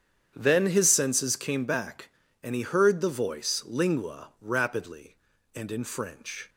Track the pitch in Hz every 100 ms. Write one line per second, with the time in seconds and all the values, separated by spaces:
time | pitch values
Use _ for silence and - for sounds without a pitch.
0 | _ _ _ - 123 165 190 185 180 -
1 | 135 123 131 - - 139 123 131 92 -
2 | - _ _ _ 117 123 120 175 202 180
3 | 180 123 101 76 - - - 120 180 147
4 | 87 71 76 _ 107 127 120 113 87 78
5 | - _ _ _ _ 117 107 110 120 -
6 | 98 76 - - -